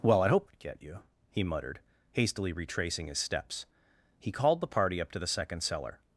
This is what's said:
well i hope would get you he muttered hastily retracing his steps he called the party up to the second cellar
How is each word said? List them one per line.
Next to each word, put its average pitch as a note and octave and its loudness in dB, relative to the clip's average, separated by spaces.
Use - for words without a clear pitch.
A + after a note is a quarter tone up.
well A2+ 8
i F#2+ 6
hope F#3+ 4
would - -20
get - -10
you D2+ -12
he G#2 0
muttered D2+ -2
hastily G#2 0
retracing E2+ -4
his D2 -6
steps - -6
he G#2+ -4
called D3+ 2
the - -4
party F2+ 0
up E2 -4
to - -8
the E2+ -4
second E2+ -4
cellar C2+ -6